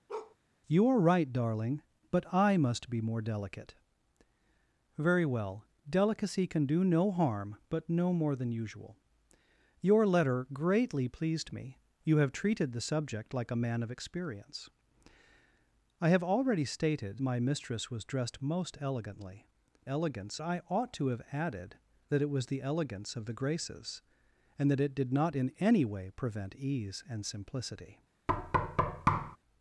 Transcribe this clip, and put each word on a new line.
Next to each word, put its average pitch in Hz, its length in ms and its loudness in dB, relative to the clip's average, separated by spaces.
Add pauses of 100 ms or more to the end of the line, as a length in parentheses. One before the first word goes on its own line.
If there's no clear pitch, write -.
(680)
"You 185 200 4
are 262 120 4
right, 170 320 4
darling, 117 520 -2 (260)
but 175 240 0
I 196 240 4
must 123 320 2
be 120 100 -2
more 113 220 -2
delicate." 107 540 -6 (1200)
"Very 170 280 4
well, 107 380 -2 (240)
delicacy 190 600 2
can 156 180 2
do 156 180 2
no 185 280 4
harm, 107 460 0 (120)
but 160 180 -4
no 175 260 2
more 156 220 2
than 123 160 -4
usual. 104 460 -8 (840)
Your 214 260 6
letter 135 440 4
greatly 160 560 2
pleased 160 460 -2
me, 110 240 -12 (260)
you 156 140 6
have 143 140 4
treated 190 420 0
the 117 80 -4
subject 135 500 -4
like 120 200 -4
a 117 100 0
man 117 220 0
of 113 80 -6
experience." 127 800 -10 (1300)
I 170 100 2
have 180 140 6
already 202 400 2
stated 117 580 -2
my 127 180 0
mistress 123 500 -2
was 113 140 -8
dressed 127 380 -4
most 160 400 -4
elegantly, 104 680 -8 (400)
elegance 135 540 -4
I 175 260 -4
ought 240 260 -2
to 139 140 -2
have 120 140 -2 (100)
added 135 440 -6 (340)
that 147 140 2
it 147 60 -2
was 131 180 -2
the 135 160 -4
elegance 131 520 -4
of 110 100 -6
the 117 80 -6
Graces, - 680 -6 (560)
and 143 140 4
that 135 80 2
it 139 160 0
did 131 160 0
not 147 240 2
in 131 240 0
any 196 260 6
way 98 240 -6
prevent 104 460 -6
ease 131 520 -4
and 107 160 -6
simplicity. - 760 -10 (1600)